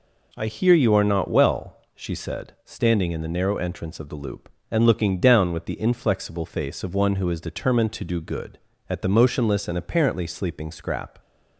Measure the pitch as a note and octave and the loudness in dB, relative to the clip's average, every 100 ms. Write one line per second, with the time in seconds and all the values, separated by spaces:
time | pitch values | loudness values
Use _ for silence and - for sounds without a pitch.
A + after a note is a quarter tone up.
0 | _ _ _ - A2+ - F#3 E3+ A#2+ G#2 | _ _ _ -8 -8 0 4 6 6 4
1 | G#2 G2+ - C3 B2+ B1 - _ _ _ | 4 2 2 4 4 2 -8 _ _ _
2 | - F2 - B1 - _ _ - A#2 A2 | -8 -6 -6 -8 -8 _ _ -2 2 2
3 | F2 E2 D#2+ F2 F#2+ G#2 F2 F2 E2 - | 0 -2 -4 -2 0 -2 -4 -6 -10 -10
4 | D2+ D#2 C#2 G#1+ - _ _ A2+ A#2 A2 | -10 -8 -8 -10 -14 _ _ 2 4 4
5 | G#2 F#2 B2 A#2 F2+ E2 - F2+ A2+ B2 | 2 4 4 6 4 -2 -4 -2 -2 0
6 | A2+ F#2+ - E2+ E2 F#2+ C#2+ - F2+ G2 | -2 -2 -4 -8 -6 -4 -6 -6 -4 0
7 | G2+ F#2+ F2+ E2 E2 - C3 B2 A2 - | 0 0 -2 -2 -6 -4 0 2 0 -4
8 | E2+ F2 E2+ C#2+ - - _ _ _ F2+ | -4 -4 -4 -8 -8 -16 _ _ _ -4
9 | F#2+ G#2 B2+ - A2+ G2+ - F2 - E3+ | 2 4 4 2 0 0 -2 -6 -2 0
10 | C#3 F2 E2 - F#2 D#2 D#2 - - C2 | 0 -2 -8 -4 -6 -6 -10 -8 -6 -6
11 | G1+ - _ _ _ | -8 -18 _ _ _